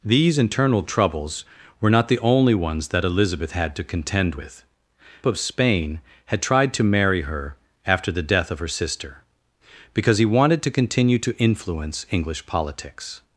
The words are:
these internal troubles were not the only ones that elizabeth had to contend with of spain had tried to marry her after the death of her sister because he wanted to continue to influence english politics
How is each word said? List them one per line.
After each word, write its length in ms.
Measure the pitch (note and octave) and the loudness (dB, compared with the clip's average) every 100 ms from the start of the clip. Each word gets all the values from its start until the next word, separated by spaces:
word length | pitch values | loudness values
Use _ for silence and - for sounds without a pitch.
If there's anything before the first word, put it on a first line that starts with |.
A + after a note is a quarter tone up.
these 340 | G#2 B2+ E3 D3 | 2 4 4 2
internal 440 | A2+ - C3+ A2 | 0 2 2 0
troubles 640 | F2+ - F#2+ D#2 D2+ - - - - _ | 0 2 2 0 -8 -10 -16 -20 -20 _
were 100 | A2 | 4
not 180 | A2+ A#2 | 4 4
the 120 | B2 | 2
only 360 | A2+ C3 B2+ | 4 4 4
ones 320 | G#2+ E2 D#2+ D2+ | 2 0 -4 -2
that 180 | F2+ | -2
elizabeth 460 | F2+ F2+ G2+ F2 D#2+ | 0 0 0 -2 -6
had 240 | F2 D#2+ | -4 -4
to 80 | - | -6
contend 520 | F2 F2+ D2 G2 F2+ | -8 -6 -4 -2 -2
with 300 | D2+ - - _ _ _ _ - - C3 | -4 -14 -20 _ _ _ _ -20 -4 -4
of 120 | G#2 | -2
spain 640 | - - B2+ F#2+ D#2 D#2+ _ _ - | -6 0 0 2 -2 -8 _ _ -6
had 160 | - | -4
tried 300 | - C3 C3+ | 0 2 2
to 100 | - | 0
marry 380 | G#2+ G2+ G2 F#2 | 2 2 2 0
her 340 | D2+ D2+ C#2+ - _ _ - | -4 -8 -10 -14 _ _ -2
after 260 | F#2 - | 0 0
the 100 | F2 | -6
death 280 | D#2 F#2+ E2+ | 0 0 0
of 100 | D2+ | -8
her 80 | E2 | -6
sister 560 | - E2 - D2+ C#2 _ _ _ _ _ - - | -6 -6 -8 -12 -18 _ _ _ _ _ -20 -6
because 240 | - A2+ G#2+ | -2 2 4
he 80 | A2+ | 4
wanted 360 | A#2 D3 E3 | 4 4 2
to 80 | C#3+ | 0
continue 480 | C3+ A#2 - B2 B2 | 0 0 2 2 2
to 180 | B2 - | -2 0
influence 680 | A#2 G#2+ - D#2+ D#2 D2+ - | 2 2 -4 -6 -6 -8 -4
english 360 | F#2 E2 D#2 - | -4 -4 -8 -4
politics 760 | F2 D2+ D2 C#2+ - - - _ | -4 -4 -8 -16 -16 -16 -16 _